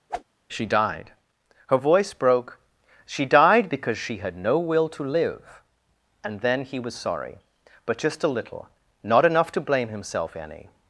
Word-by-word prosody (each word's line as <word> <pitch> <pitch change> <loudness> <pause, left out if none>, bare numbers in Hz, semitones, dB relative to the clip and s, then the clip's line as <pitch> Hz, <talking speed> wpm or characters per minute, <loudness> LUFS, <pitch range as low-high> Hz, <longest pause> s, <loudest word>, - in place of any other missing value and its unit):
She - - -5
died" - - -1 0.5
her 130 - +4
voice 175 +9 +3
broke 125 -2 +1 0.5
"she 140 - -4
died, 210 - +7
because 125 -5 -4
she 115 - -6
had 95 -2 -8
no 90 - 0
will 160 -1 0
to 155 - -10
live, 145 +5 -2 0.8
and 105 -2 -8
then 125 +2 0
he 130 +1 -10
was 120 -2 -8
sorry. 115 - -7 0.5
But - - -3
just - - -3
a - - +4
little, - - -6 0.3
not 115 +8 +4
enough 165 0 +3
to 190 - -2
blame 140 -5 -1
himself 100 -6 -7
any. 75 -1 -15
130 Hz, 160 wpm, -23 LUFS, 115-160 Hz, 0.8 s, died